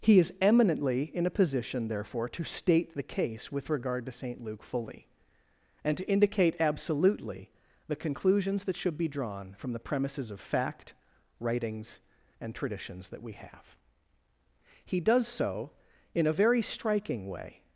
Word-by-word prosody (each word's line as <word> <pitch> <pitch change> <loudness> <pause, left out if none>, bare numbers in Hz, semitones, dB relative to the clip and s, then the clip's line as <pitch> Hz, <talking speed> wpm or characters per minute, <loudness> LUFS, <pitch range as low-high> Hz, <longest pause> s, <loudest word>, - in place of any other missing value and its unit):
He 215 -2 +8
is 175 -3 +6
eminently 160 - +5
in 175 0 +1
a 180 - -4
position, 130 - +1
therefore, 110 +2 -3
to 170 - -5
state 165 0 +2
the 140 - -3
case 110 -2 -4
with 140 +1 -5
regard 125 -4 -2
to - - -5
Saint 125 0 -8
Luke 110 -1 -8
fully, 120 -3 -6 0.8
and 150 0 +2
to 185 - -7
indicate 200 -4 +4
absolutely 150 - +1 0.4
the 150 - -1
conclusions 190 +6 +1
that 185 -3 -2
should 170 -4 -2
be 170 - +1
drawn 105 -10 -6
from 125 +3 -5
the 115 - -5
premises 135 -1 -3
of 100 - -10
fact, - - -3 0.4
writings, 115 -2 -3 0.4
and 115 -1 -8
traditions 100 -7 -6
that - - -12
we 115 -2 -9
have. - - -18 1.1
He 185 - -1
does 230 +6 +4
so 240 0 -2 0.5
in 165 - +3
a 155 - +4
very 230 +7 +5
striking 205 - -2
way. 95 -3 -10
145 Hz, 155 wpm, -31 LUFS, 115-185 Hz, 1.1 s, He